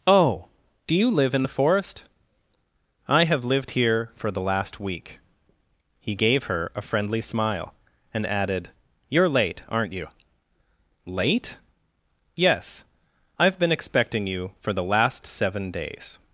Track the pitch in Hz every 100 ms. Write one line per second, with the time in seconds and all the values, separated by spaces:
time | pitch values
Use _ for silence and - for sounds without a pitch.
0 | - 196 156 90 - _ _ _ - 170
1 | 240 175 135 131 131 - 143 190 185 -
2 | - _ _ _ _ _ _ _ _ _
3 | - 143 165 147 123 135 131 127 117 113
4 | 113 - 110 95 92 95 95 - 98 85
5 | - - _ _ _ _ _ _ _ _
6 | - 101 110 131 - 87 85 - - 107
7 | 104 113 107 113 110 95 82 _ _ _
8 | _ 110 104 101 98 92 87 _ _ _
9 | _ 151 185 131 95 - - 113 101 92
10 | 76 _ _ _ _ _ _ _ _ _
11 | - 92 107 226 - - _ _ _ _
12 | _ _ _ - 175 113 - - - _
13 | _ _ _ - 185 185 170 156 - 127
14 | 117 113 98 92 92 _ - 95 90 104
15 | 123 - - - 98 98 95 87 73 -
16 | - - _